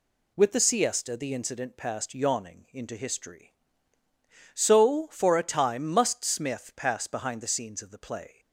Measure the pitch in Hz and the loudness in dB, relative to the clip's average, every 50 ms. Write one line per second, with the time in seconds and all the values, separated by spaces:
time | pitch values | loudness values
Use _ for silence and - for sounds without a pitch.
0 | _ _ _ _ _ _ _ - 202 202 - 247 - - 247 220 160 117 - - | _ _ _ _ _ _ _ 4 4 4 6 2 2 2 4 2 2 2 0 -4
1 | - - 120 117 139 135 135 127 113 - 127 113 123 123 _ - - 123 110 107 | -6 -6 -8 -6 -4 -6 -4 -4 -4 -6 -6 -6 -8 -10 _ -8 -6 -6 -4 -4
2 | - - - 131 135 139 131 110 95 87 85 87 - _ - 135 120 - 120 101 | -8 -8 -4 0 2 2 2 0 -2 -8 -20 -20 -20 _ -12 -12 -10 -10 -10 -8
3 | 131 120 - - - 87 87 - - _ _ _ _ _ _ _ _ _ _ _ | -6 -6 -6 -8 -8 -14 -18 -20 -20 _ _ _ _ _ _ _ _ _ _ _
4 | _ _ _ _ _ _ _ - - - _ - - - 214 220 220 247 285 302 | _ _ _ _ _ _ _ -20 -20 -16 _ -2 4 6 8 8 8 6 4 0
5 | 320 302 - - 196 185 170 165 170 - - 160 139 123 117 123 151 156 165 220 | -4 -8 -4 2 4 4 4 4 2 0 0 2 2 2 0 -2 -4 0 2 2
6 | 247 233 - _ - - - - 156 135 120 107 - - _ - - 135 117 101 | 2 2 -2 _ -4 -4 -4 -2 -2 -4 -4 -6 -10 -20 _ -4 -2 -2 -2 -2
7 | - - - 113 95 131 120 113 113 110 - - 117 107 107 - 110 95 101 - | -6 -8 -8 -6 -6 -6 -8 -8 -6 -6 -6 -6 -6 -10 -12 -14 -14 -14 -18 -20
8 | - - 123 98 82 - _ _ _ _ | -12 -12 -10 -10 -12 -16 _ _ _ _